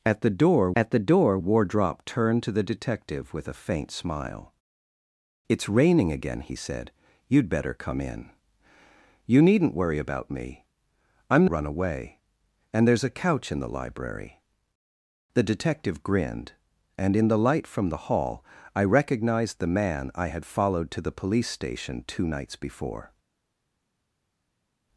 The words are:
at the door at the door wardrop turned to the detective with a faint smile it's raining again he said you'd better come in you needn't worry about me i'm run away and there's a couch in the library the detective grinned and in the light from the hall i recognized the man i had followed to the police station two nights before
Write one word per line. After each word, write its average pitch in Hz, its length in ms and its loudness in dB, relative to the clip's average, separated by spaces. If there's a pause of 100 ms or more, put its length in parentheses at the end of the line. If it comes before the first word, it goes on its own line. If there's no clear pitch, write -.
at 107 180 2
the 117 100 4
door 107 420 4
at 113 180 2
the 123 100 4
door 110 380 4
wardrop 95 680 0
turned 113 380 0
to 120 80 -4
the 104 120 0
detective 92 720 -6
with 78 140 -6
a 67 60 -10
faint 76 360 -6
smile 67 640 -8 (920)
it's - 220 -2
raining 127 420 4
again 64 300 -6
he 64 160 -10
said 60 340 -10 (380)
you'd 123 200 2
better 67 240 -2
come 65 280 -6
in 60 300 -10 (920)
you 123 160 6
needn't 175 360 6
worry 82 200 0
about 67 320 -6
me 65 360 -10 (680)
i'm 156 160 8
run 78 180 0
away 73 540 -6 (540)
and 113 120 4
there's 120 200 4
a 123 100 -6
couch 160 340 -2
in 71 120 -2
the 62 80 -6
library 60 720 -10 (960)
the 123 80 4
detective 104 600 -2
grinned 64 480 -2 (460)
and 98 180 0
in 110 140 4
the 110 100 4
light 131 260 2
from 98 240 -4
the 78 220 -6
hall 69 320 -2 (320)
i 98 80 2
recognized 113 760 0
the 90 80 -2
man 85 480 -2
i 87 120 -2
had 80 180 -8
followed 95 460 -2
to 98 100 -8
the 82 140 -6
police 113 340 -2
station 62 580 -8
two 90 200 -4
nights 71 300 -6
before 62 560 -10 (1800)